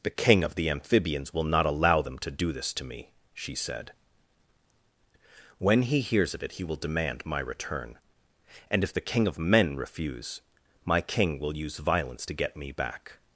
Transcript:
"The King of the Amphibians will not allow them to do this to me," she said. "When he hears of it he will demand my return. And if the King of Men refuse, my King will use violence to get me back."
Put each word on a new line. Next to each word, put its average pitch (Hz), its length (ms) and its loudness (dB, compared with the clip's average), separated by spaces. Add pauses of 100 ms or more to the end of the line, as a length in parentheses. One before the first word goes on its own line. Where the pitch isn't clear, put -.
"The - 60 0
King 101 340 6
of 76 120 -4
the 80 140 0
Amphibians 73 640 0
will 82 100 0
not 80 220 4
allow 78 360 4
them 65 180 -8
to - 120 -6
do 80 200 -2
this 65 220 -6
to - 100 -6
me," 60 260 -12 (240)
she - 220 -10
said. - 360 -8 (1700)
"When 107 240 6
he 135 180 2
hears 104 320 2
of - 80 -10
it - 120 -8
he 92 120 -8
will 80 140 -4
demand 78 480 -2
my 76 140 -2
return. 62 580 -8 (720)
And 98 140 2
if - 100 -4
the - 80 -2
King 113 260 0
of 82 100 -2
Men 85 380 4
refuse, 65 680 -8 (440)
my 85 160 2
King 82 380 0
will 76 160 -4
use 76 220 -6
violence 76 480 -2
to - 80 -8
get 73 220 -4
me 69 160 -10
back." - 460 -8 (180)